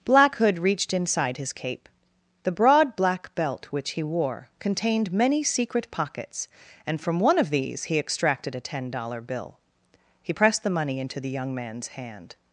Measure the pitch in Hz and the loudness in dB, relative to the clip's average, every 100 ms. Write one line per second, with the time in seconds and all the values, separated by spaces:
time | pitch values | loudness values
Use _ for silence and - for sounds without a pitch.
0 | - 269 277 - 220 175 185 196 - 185 | 6 6 6 6 2 4 0 0 0 -2
1 | 175 - 131 127 135 - 131 - - _ | 0 0 -2 -2 -8 -8 -8 -8 -14 _
2 | _ _ _ _ 190 175 233 294 294 202 | _ _ _ _ -6 4 6 6 4 2
3 | 185 180 - - 156 127 - 143 - - | 0 0 -6 -2 -2 -2 -6 -6 -4 -4
4 | 151 170 139 113 127 _ 202 196 226 220 | -2 0 -2 -4 -12 _ -4 0 0 0
5 | 202 190 254 294 294 - 240 240 - - | 0 2 2 2 0 -2 -2 -2 -4 -6
6 | 147 - - - - - - - - 156 | -4 -6 -10 -10 -12 -14 -20 -12 -6 -4
7 | - 170 226 359 175 143 131 120 - 156 | -2 2 4 4 2 0 -2 -6 -2 -2
8 | - - 160 135 139 127 - 139 127 123 | -2 0 0 0 -4 -8 -8 -6 -4 -6
9 | 117 120 117 123 90 _ _ _ _ _ | -6 -8 -6 -8 -8 _ _ _ _ _
10 | _ _ - 160 214 214 208 175 147 131 | _ _ -8 2 2 2 -2 0 -2 -2
11 | 131 143 131 131 131 127 120 117 - - | -4 -6 -6 -4 -4 -4 -6 -8 -10 -10
12 | 120 107 85 - _ | -12 -12 -18 -20 _